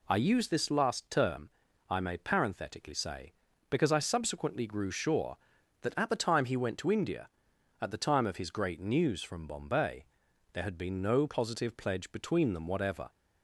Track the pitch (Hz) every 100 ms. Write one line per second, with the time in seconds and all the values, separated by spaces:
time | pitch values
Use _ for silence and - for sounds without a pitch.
0 | - 98 147 247 214 156 - 147 135 -
1 | _ - 107 71 73 _ _ _ _ 92
2 | 90 87 - 196 120 - 76 85 - 73
3 | - 69 67 _ _ _ _ 139 151 151
4 | - 240 233 185 151 107 110 107 98 -
5 | - 147 64 67 _ _ _ _ 120 -
6 | 208 220 - 156 127 127 123 - 160 220
7 | 135 64 - _ _ _ _ _ 107 104
8 | - 143 110 90 90 - 92 78 95 139
9 | 165 90 - 85 78 73 73 139 110 64
10 | - _ _ _ _ - 98 85 90 92
11 | 98 127 147 - 113 113 120 - 107 95
12 | - - - 170 143 85 82 95 98 92
13 | 62 _ _ _